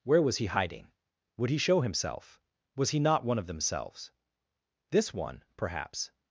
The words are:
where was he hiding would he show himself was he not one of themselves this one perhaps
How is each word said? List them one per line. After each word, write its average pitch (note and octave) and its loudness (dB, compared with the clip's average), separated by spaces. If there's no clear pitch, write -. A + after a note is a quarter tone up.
where D3+ 6
was D3 2
he A2 -2
hiding F#2 -2
would A#2+ 0
he D3+ 0
show F3 4
himself - -4
was C3+ 0
he D3+ 2
not D3 2
one A#2 0
of F2 -6
themselves D2+ -6
this G#3+ 2
one C#2+ -6
perhaps - -6